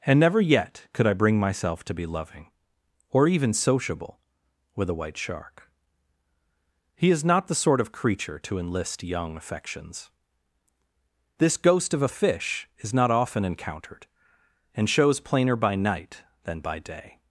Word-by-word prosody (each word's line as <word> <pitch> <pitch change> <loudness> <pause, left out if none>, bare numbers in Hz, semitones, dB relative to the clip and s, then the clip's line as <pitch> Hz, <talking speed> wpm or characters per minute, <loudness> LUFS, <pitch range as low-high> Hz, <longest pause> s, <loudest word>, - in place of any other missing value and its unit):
And 135 +1 +6
never 170 +8 +6
yet 155 -9 +2
could 120 - +2
I 105 - +5
bring 110 +2 +3
myself 95 -4 -2
to - - -7
be 85 0 -7
loving, 80 -1 -10 0.6
or 135 +3 +5
even 150 -10 +2
sociable, 130 +3 -1 0.6
with 100 -3 -3
a 90 - -2
White 75 -2 -9
Shark. - - -9 1.3
He 180 +2 +4
is 165 -3 +1
not 180 +3 +4
the 165 - -2
sort 140 -5 +4
of 110 - -7
creature - - -3
to 95 - -6
enlist 90 0 -5
young 85 -2 -6
affections. 75 - -11 1.3
This 160 -1 +3
ghost 175 0 +3
of 160 - 0
a 140 - +3
fish - - -2
is 110 - -8
not 125 -2 +4
often 115 -3 +1
encountered, 90 -3 -9 0.7
and 105 0 -1
shows 145 -3 +4
plainer 130 -3 +1
by 110 -3 +1
night 95 -3 -3 0.2
than 80 -1 -8
by - - -6
day. - - -15
115 Hz, 155 wpm, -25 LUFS, 90-145 Hz, 1.3 s, And